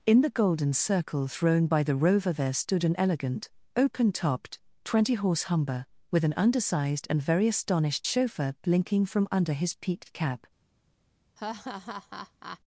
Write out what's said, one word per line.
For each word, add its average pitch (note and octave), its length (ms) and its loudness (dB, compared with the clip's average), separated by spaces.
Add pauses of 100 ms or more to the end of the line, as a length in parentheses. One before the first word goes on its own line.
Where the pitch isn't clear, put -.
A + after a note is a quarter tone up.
In A3+ 140 8
the C#4+ 100 0
golden D#3+ 420 2
circle D#3 540 -2
thrown E3 400 2
by D3+ 160 2
the C#3+ 120 0
rover F3+ 380 2
there C3+ 200 -2
stood F3 300 -2
an E3 120 2
elegant, D3+ 540 -2 (260)
open B3 380 2
topped, - 440 -4 (280)
twenty A3 280 2
horse G3 300 0
Humber, C3+ 420 -2 (240)
with E3+ 140 2
an D#3 140 2
undersized D#3 720 0
and D3+ 120 0
very E3+ 260 2
astonished D#3+ 600 -2
chauffeur F#3+ 480 -2 (100)
blinking F#3 440 2
from G3+ 240 0
under F3+ 220 0
his D3+ 200 -4
peaked - 400 -6
cap. C3 320 -4 (2250)